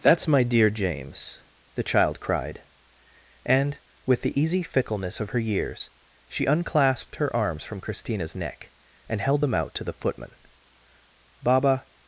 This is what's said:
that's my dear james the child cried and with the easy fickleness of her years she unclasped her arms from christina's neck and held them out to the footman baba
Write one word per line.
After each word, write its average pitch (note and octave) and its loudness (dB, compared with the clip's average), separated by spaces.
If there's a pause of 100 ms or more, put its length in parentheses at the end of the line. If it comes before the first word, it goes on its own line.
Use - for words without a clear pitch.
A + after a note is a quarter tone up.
that's D#3+ 4
my D3 6
dear A#2 6
james E2+ -4 (340)
the A#2 -4
child E2+ 2
cried D#2 -4 (840)
and C#3 0 (300)
with B2+ 2
the - 0
easy E3 0
fickleness G2 -2
of G#2 -4
her B2 0
years F#2+ -2 (360)
she - -2
unclasped C#3+ 0
her D3 -2
arms F2+ -2
from G2 -8
christina's G2+ -4
neck - -8 (380)
and G#2+ -2
held C#3+ 2
them C3+ 0
out D#2+ -2
to - -6
the F#2 -4
footman - -6 (1040)
baba C3 2 (220)